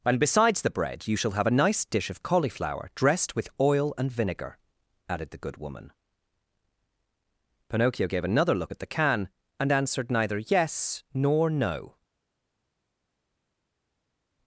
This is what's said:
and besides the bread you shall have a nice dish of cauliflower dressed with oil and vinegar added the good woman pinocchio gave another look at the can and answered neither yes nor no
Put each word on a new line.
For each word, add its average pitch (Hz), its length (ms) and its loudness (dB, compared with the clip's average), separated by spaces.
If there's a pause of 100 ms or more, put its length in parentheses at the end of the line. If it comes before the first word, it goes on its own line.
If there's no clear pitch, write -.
and 120 140 4
besides 214 440 4
the - 80 2
bread 69 360 -4
you 107 80 2
shall 104 220 -2
have 101 100 2
a 120 100 4
nice 180 280 2
dish - 240 -2
of - 140 -10
cauliflower 123 720 -2
dressed 143 400 0
with - 140 -4 (100)
oil 143 380 2
and 131 140 -2
vinegar 98 460 -4 (500)
added 80 220 -4
the - 80 -16
good 71 200 -8
woman 67 340 -12 (1800)
pinocchio 113 380 2
gave 87 160 0
another 127 320 2
look 87 180 -4
at - 80 -10
the - 80 -10
can 127 420 0 (300)
and 143 140 0
answered 135 380 -2
neither 110 280 0
yes - 640 -2 (100)
nor 151 380 2
no 107 460 -2 (2500)